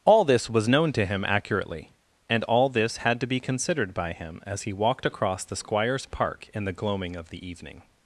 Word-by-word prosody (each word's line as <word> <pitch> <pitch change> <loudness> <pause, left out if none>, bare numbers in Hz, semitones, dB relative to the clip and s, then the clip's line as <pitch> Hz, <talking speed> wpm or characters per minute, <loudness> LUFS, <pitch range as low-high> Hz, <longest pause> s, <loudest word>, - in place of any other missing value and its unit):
All 210 +1 +8
this 120 -7 +3
was 115 -1 +2
known 145 +4 +5
to 110 -4 +2
him 100 0 -3
accurately, 105 0 -2 0.3
and 115 -1 +2
all 120 +4 +4
this 115 -2 +1
had 120 +1 +1
to 130 - -2
be 130 0 0
considered 130 - -2
by 85 -2 -4
him 85 0 -13
as 100 0 -6
he 105 - -6
walked 105 +3 0
across 95 0 -1
the 100 - -10
squire's 110 +6 -1
park - - -4
in 105 -2 -4
the 95 - -3
gloaming 95 -2 -4
of 85 -1 -12
the 90 0 -13
evening. 90 -2 -14
110 Hz, 215 wpm, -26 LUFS, 95-125 Hz, 0.3 s, All